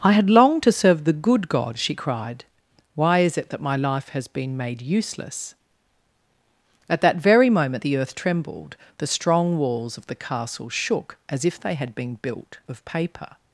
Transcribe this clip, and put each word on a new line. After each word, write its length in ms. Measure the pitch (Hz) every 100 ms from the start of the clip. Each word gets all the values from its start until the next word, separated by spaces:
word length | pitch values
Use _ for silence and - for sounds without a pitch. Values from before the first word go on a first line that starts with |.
"I 100 | 190
had 160 | 208 196
longed 320 | 226 269 320
to 80 | 247
serve 320 | - 190 165
the 100 | 151
good 340 | 151 180 247 180
God," 300 | 135 113 113
she 160 | -
cried. 520 | 135 - 117 110 120 - _ _ _ _
"Why 240 | - 160 180
is 180 | 175 156
it 140 | -
that 120 | -
my 140 | 147
life 340 | 139 139 135 -
has 200 | 143 -
been 260 | 135 131
made 260 | 131 123 120
useless!" 720 | 123 208 - - - - - _ _ _ _ _ _ _ _ _ _ _ _ _ -
At 120 | 165
that 160 | 175 175
very 320 | 202 226 254
moment 340 | 202 135 123
the 160 | 147 139
earth 180 | 131
trembled. 600 | - 180 170 151 160 151 - - -
The 80 | 147
strong 500 | - 170 170 175 170
walls 400 | 135 117 117 113
of 100 | -
the 80 |
castle 540 | 120 - 123 117 - 117
shook 480 | - - - - - -
as 160 | 139
if 140 | 170 -
they 160 | 202
had 200 | 160 131
been 200 | 113 123
built 440 | 117 131 113 - - -
of 160 | 123
paper. 520 | - 165 170 - - - _